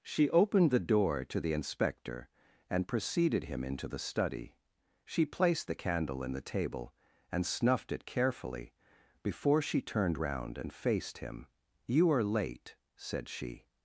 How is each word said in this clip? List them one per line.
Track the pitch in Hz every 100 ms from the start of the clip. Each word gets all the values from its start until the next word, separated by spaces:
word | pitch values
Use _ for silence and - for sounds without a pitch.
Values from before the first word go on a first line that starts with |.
She | - - 147
opened | 165 202 196 165
the | 123
door | 87 107 92 71
to | 64 101
the | 85
Inspector, | 76 - - 90 - - 60 64 _ _ _ _
and | 92 92
preceded | 120 - - 170 110
him | 71 67
into | 65 67 65
the | 62
study. | - - 92 58 58 _ _ _ _ _
She | - -
placed | 151 - 180 170 -
the |
candle | 80 98 85 76 67
in | 65
the | 65
table, | - 101 78 64 60 _ _ _ _
and | 87 90
snuffed | - 120 123 -
it | 67 -
carefully, | - 131 - 67 62 58 _ _ _ _ _
before | 101 - 143 151
she | 147 143
turned | - 113 92 78
round | 76 67 58 60
and | 67
faced | - 127 104 - -
him. | 58 57 65 _ _ _ -
"You | 135 175
are | 139
late!" | 104 110 76 62 - - _ _
said | - 71 60
she. | - 64 55 _ _